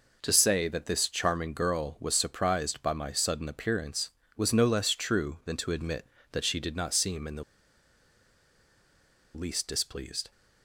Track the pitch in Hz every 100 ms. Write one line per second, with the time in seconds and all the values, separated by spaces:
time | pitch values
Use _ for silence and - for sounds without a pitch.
0 | _ _ - - 107 95 85 82 - 87
1 | - - 90 85 80 76 87 85 73 -
2 | - - - - 92 92 76 - 78 78
3 | 71 69 - 78 78 71 - 110 76 -
4 | - _ _ - 107 113 117 107 101 -
5 | - 107 73 80 - 82 - 82 80 73
6 | - _ _ - - 85 82 80 85 -
7 | 101 82 76 76 76 _ _ _ _ _
8 | _ _ _ _ _ _ _ _ _ _
9 | _ _ _ 80 87 - - 76 - -
10 | 65 - - _ _ _